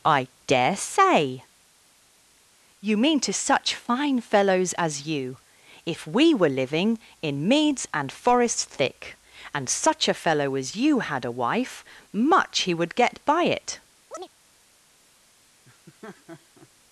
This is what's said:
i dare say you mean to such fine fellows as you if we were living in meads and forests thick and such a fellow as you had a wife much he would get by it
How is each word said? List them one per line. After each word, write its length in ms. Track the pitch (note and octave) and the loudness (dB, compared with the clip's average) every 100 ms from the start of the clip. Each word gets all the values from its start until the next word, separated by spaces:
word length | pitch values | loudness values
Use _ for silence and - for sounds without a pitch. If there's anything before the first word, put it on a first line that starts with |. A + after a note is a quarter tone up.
i 240 | D#3+ D3 C3 _ - | 4 2 0 _ 0
dare 300 | C3 B2+ G3 | 2 2 0
say 680 | - - G4 B3+ C#3 B2+ - _ _ _ _ _ _ _ _ _ _ _ _ _ | -4 2 4 4 0 -6 -16 _ _ _ _ _ _ _ _ _ _ _ _ _
you 180 | G3+ G#3 | -2 2
mean 220 | C#4 D4+ | 2 2
to 120 | - | 0
such 440 | F#3+ - C4+ - | -4 0 0 0
fine 440 | - - A#3+ D4 B3+ | -6 -4 -2 0 -2
fellows 540 | - G#3 G3 F#3 F3+ | 2 2 4 2 0
as 320 | - E3+ C#3+ | -2 -4 -4
you 320 | C#3+ D3+ B2+ C3 _ _ - - | -6 -6 -6 -12 _ _ -20 -14
if 220 | - D#3 - | -10 -10 -4
we 260 | F#3+ E4 | 2 4
were 160 | C4+ E3 | 4 2
living 480 | C3 C3 D#3 G#3 A3+ - _ | 2 -2 0 0 -2 -8 _
in 260 | D#3 C#3 E3+ | -6 -2 2
meads 400 | D4 D4+ C4+ - | 2 2 -2 -6
and 180 | D3+ C#3 | -6 -6
forests 540 | - - B3 A#3+ - | -2 2 2 2 -2
thick 540 | - - C3 - - - _ - - | -6 -2 -4 -4 -18 -20 _ -20 -10
and 160 | C#3+ B2+ | -8 -4
such 380 | - D#4+ D4+ - | 0 0 0 -2
a 80 | |
fellow 400 | F3 F3 D3+ C#3 | 0 0 0 0
as 200 | C3+ C3 | -2 -6
you 260 | G3 D4 C4+ | -2 2 2
had 220 | - C#3 | 0 -4
a 80 | B2 | -4
wife 520 | A#2+ A#2+ F#3 B3+ - - - - | -4 -2 -2 -4 -10 -20 -20 -8
much 500 | F#3+ C4+ F4 - - | -2 4 4 2 -4
he 120 | F3+ | -2
would 220 | E3 E3+ | -2 -2
get 280 | - A#3+ - | 2 0 0
by 180 | - D#4+ | -2 2
it 360 | C#4+ A2+ - - _ _ _ E4 F#4 _ _ _ _ _ _ _ _ _ _ _ _ _ - _ - _ A3 - - E3 _ _ - _ _ | 2 -2 -6 -14 _ _ _ -20 -20 _ _ _ _ _ _ _ _ _ _ _ _ _ -20 _ -20 _ -20 -20 -20 -20 _ _ -20 _ _